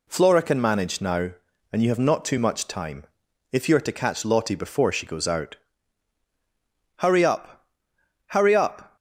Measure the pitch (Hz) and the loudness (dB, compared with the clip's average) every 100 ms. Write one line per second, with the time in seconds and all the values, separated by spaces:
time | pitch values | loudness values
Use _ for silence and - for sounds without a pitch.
0 | _ - 185 175 160 135 117 104 90 - | _ 2 4 4 2 0 2 0 -2 -4
1 | 98 87 90 - _ _ _ 107 117 117 | -2 -2 -4 -8 _ _ _ -2 0 2
2 | 131 156 - 131 113 - - - 82 71 | 0 0 -2 -2 -2 -2 -10 -8 -10 -12
3 | - _ _ _ _ 131 - 151 - - | -18 _ _ _ _ -4 2 0 0 -4
4 | 123 - 110 113 - 95 - - 117 - | -4 -4 0 0 0 -6 -4 0 0 0
5 | - 80 87 82 73 - _ _ _ _ | -8 -6 -4 -4 -6 -14 _ _ _ _
6 | _ _ _ _ _ _ _ _ _ _ | _ _ _ _ _ _ _ _ _ _
7 | 180 180 165 - - - _ _ _ _ | 2 4 2 0 -8 -20 _ _ _ _
8 | _ _ _ 202 202 208 147 - - _ | _ _ _ 2 4 4 0 -4 -20 _